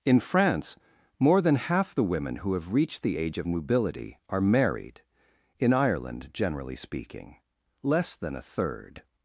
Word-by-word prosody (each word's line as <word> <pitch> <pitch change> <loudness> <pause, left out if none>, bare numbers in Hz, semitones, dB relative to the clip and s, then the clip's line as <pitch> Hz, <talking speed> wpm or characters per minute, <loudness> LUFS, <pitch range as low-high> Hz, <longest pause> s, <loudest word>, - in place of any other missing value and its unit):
In 130 -2 +7
France, 185 - +2 0.4
more 165 +9 +7
than 165 -5 +5
half 180 +8 0
the - - +2
women 75 - -2
who 100 -2 -3
have 90 +2 -5
reached 150 +4 +1
the - - -1
age 80 +1 -3
of 85 - -5
nubility 85 - -2
are 95 - -2
married; 115 +7 +2 0.6
in 120 - +4
Ireland, 65 - 0
generally 70 -3 -4
speaking, - - -11 0.4
less 160 +5 0
than 75 -6 -7
a 65 - -10
third. - - -6
105 Hz, 155 wpm, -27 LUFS, -, 0.6 s, In